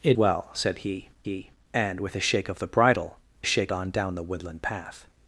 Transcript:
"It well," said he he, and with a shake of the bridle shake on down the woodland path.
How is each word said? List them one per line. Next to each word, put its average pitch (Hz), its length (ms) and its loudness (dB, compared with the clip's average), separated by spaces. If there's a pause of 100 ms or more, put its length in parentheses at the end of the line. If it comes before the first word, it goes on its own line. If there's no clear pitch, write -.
"It 135 140 6
well," 98 380 4
said - 260 -2
he 95 300 -6 (120)
he, 95 300 -8 (220)
and 98 260 0
with 95 160 -6
a 98 60 -2
shake - 280 0
of 95 100 -8
the 92 100 -2
bridle 113 500 4 (260)
shake - 280 0
on 92 180 -2
down 95 240 -2
the 85 100 -6
woodland 85 380 -8
path. - 440 -8 (220)